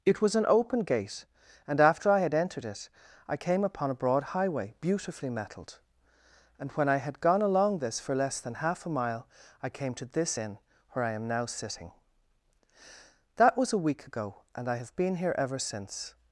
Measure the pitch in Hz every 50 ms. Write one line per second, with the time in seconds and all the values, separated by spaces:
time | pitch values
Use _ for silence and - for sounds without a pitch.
0 | _ 190 190 - 214 208 202 220 208 - 196 220 233 - - 240 196 - 135 113
1 | 98 101 - - - _ _ _ _ - - - _ - 147 143 151 156 156 -
2 | - 208 202 196 185 151 147 156 175 185 - 135 117 110 101 - - - _ -
3 | - - - - - - 151 - - 175 180 190 202 190 - - 147 135 131 123
4 | 127 127 127 143 139 - - 185 190 190 160 127 98 107 - _ 156 170 196 196
5 | - - 160 - 147 131 120 113 104 - - 95 82 - - - _ _ _ _
6 | _ _ _ _ _ _ - - _ _ _ - 139 139 - 151 147 139 139 139
7 | 123 147 135 - - 165 180 202 214 196 190 185 196 208 202 170 135 113 113 -
8 | - - 139 131 135 135 - - - 123 117 - 156 160 180 - - 175 156 131
9 | 120 117 117 117 123 _ _ - - - - _ - 131 - - 139 131 123 -
10 | 135 123 - 160 165 - - 120 110 107 98 - _ _ _ _ _ _ - 127
11 | 120 113 110 107 113 117 117 117 120 117 - - 123 107 - - 85 82 - _
12 | _ _ _ _ _ _ _ _ _ _ _ _ _ _ _ - - - - -
13 | - - _ _ _ _ _ - 226 262 - 247 262 - - 202 160 156 139 -
14 | - - - 117 107 101 - - _ _ _ 120 123 123 120 120 123 117 _ -
15 | 180 185 190 165 185 175 - - 139 127 135 127 - - - 104 98 - - -
16 | - - _ _ _ _